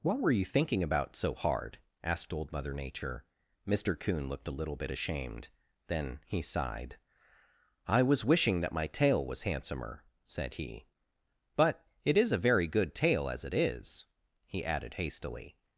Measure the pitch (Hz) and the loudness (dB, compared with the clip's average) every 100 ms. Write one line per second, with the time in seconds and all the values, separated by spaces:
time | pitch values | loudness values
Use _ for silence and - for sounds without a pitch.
0 | 165 254 208 113 92 135 160 101 82 76 | 2 2 4 4 4 2 2 0 2 0
1 | 67 - 82 - 85 62 57 - _ _ | 0 -2 -2 0 0 0 -4 -14 _ _
2 | 85 85 - 78 76 76 69 69 67 - | -4 -4 -2 -4 -4 -4 -4 -6 -6 -6
3 | 67 60 _ _ _ _ - 104 - 80 | -6 -8 _ _ _ _ 0 0 2 -2
4 | - 85 67 69 - 69 76 71 69 65 | -2 -2 -2 -6 -6 -4 -4 -4 -6 -4
5 | - 76 64 57 - _ _ _ - 82 | -4 -4 -6 -8 -12 _ _ _ -6 -4
6 | 69 65 _ 92 - - 64 55 62 - | -4 -8 _ -2 0 0 -2 -6 -10 -14
7 | _ _ _ _ _ _ _ _ - 120 | _ _ _ _ _ _ _ _ 2 4
8 | 127 143 110 165 - 90 85 80 78 - | 6 4 4 4 6 4 0 -2 -2 2
9 | 143 104 65 64 - 71 - 67 57 - | 4 4 0 -4 -4 -4 -4 -6 -8 -12
10 | _ _ - - 67 - 67 55 _ _ | _ _ -10 -6 -6 -6 -10 -10 _ _
11 | _ _ _ _ _ - 160 - _ _ | _ _ _ _ _ 2 2 0 _ _
12 | 147 170 233 107 110 110 85 107 85 - | 2 2 4 2 4 4 4 2 0 2
13 | 165 107 67 62 67 113 165 60 - - | 2 2 0 -4 -2 0 0 -2 -2 -2
14 | - _ _ _ _ 95 - 73 - - | -2 _ _ _ _ -6 -2 -4 -4 -4
15 | 80 - 69 60 - _ _ | -4 -2 -6 -8 -14 _ _